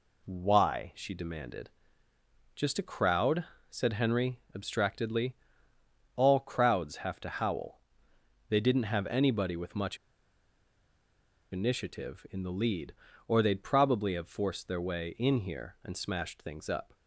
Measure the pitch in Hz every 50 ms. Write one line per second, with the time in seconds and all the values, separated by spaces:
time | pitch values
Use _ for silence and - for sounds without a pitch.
0 | _ _ _ _ _ - 92 90 90 98 104 104 95 80 64 58 55 - - -
1 | - - 95 87 85 82 82 78 69 60 - 52 57 - _ _ _ _ _ _
2 | _ _ _ _ _ _ _ _ _ _ _ - 147 143 - - 185 - - -
3 | 107 92 87 87 104 131 156 170 160 - - _ _ _ - - - 120 110 101
4 | 120 113 117 120 127 127 123 - _ _ - 107 - - - 113 104 98 - -
5 | 120 110 113 117 120 131 - _ _ _ _ _ _ _ _ _ _ _ _ _
6 | _ _ _ - 127 139 139 131 - - - - 123 120 107 92 80 76 - -
7 | - 95 92 - - - - - 113 104 87 50 50 - - _ _ _ _ _
8 | _ _ _ _ _ _ _ _ _ _ 107 107 107 127 127 131 113 101 104 104
9 | 98 - - 131 139 139 117 104 98 87 87 85 85 - - 101 101 92 - -
10 | _ _ _ _ _ _ _ _ _ _ _ _ _ _ _ _ _ _ _ _
11 | _ _ _ _ _ _ _ _ _ _ 95 92 98 120 127 - - 87 - -
12 | 67 64 80 - - - - 95 92 92 90 95 113 120 101 85 73 - - _
13 | - - - - _ - 117 113 107 104 98 95 - - - 139 143 139 131 104
14 | 104 101 90 85 85 - - - 101 98 92 - - - 92 87 87 92 87 85
15 | 82 85 - - 117 135 139 120 95 90 78 64 58 - - _ - 101 90 -
16 | - - 95 87 85 - - - _ - 76 78 - - 90 - - _ - _
17 | _